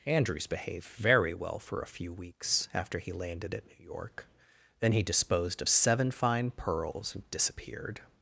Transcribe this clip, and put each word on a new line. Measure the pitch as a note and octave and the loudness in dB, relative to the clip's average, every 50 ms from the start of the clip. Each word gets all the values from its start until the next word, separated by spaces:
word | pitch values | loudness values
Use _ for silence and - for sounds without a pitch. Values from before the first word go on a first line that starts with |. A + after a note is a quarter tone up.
| _ | _
Andrews | C#3+ D#3 D#3+ B2+ - D#2 D2+ - | 0 2 2 2 2 0 -4 -4
behaved | - E2 - - - E2+ F2+ - | -6 -6 -6 -6 -8 -8 -10 -12
very | - - - - A2 B2+ A#2+ F2 E2 E2+ | -14 -10 0 4 6 6 8 8 8 6
well | F2 F2 F2 - - | 6 -2 -6 -6 -8
for | - - - - | -8 -6 -6 -6
a | - | -6
few | - - - F2+ F2 F2 | -8 -8 -8 -8 -8 -6
weeks | F#2 F2 F2 - _ - - - - - - - | -8 -12 -12 -12 _ -2 0 0 0 0 0 -2
after | F#2 G2 - - E2+ | -4 -2 -2 -4 -6
he | - F#2 | -4 -6
landed | F2+ F2+ F2+ F2 E2+ E2+ E2+ F2 - | -6 -4 -4 -6 -6 -6 -6 -6 -6
at | - - | -8 -8
New | - - - - | -12 -20 -20 -14
York; | - - - E2+ - _ - - _ _ _ - _ _ _ _ _ _ _ | -12 -10 -10 -10 -10 _ -16 -18 _ _ _ -20 _ _ _ _ _ _ _
then | A2+ A2 G#2+ | 2 4 4
he | A2 | 4
disposed | G2 - E2 - - - F#2+ F2 F2 F2 - - | 2 2 0 0 2 2 0 0 0 -2 -4 -4
of | D2 - | -2 2
seven | - - - A#2+ A#2 B2 C3 C3 | 2 4 4 4 4 4 2 0
fine | B2+ - - A#2+ A#2 A#2 B2 B2 | 0 0 0 2 2 2 -2 -2
pearls | - - - - E2 D#2+ E2 D#2 - - G#2 - - | -4 -4 -2 -2 0 0 -2 -4 -6 -6 -8 -8 -10
and | - - _ | -10 -12 _
disappeared. | - D#2+ - - - - - - A2 A2 - - G#2 - - - _ _ | -4 -2 -2 -2 -4 -8 -12 -10 -10 -8 -8 -8 -10 -10 -14 -20 _ _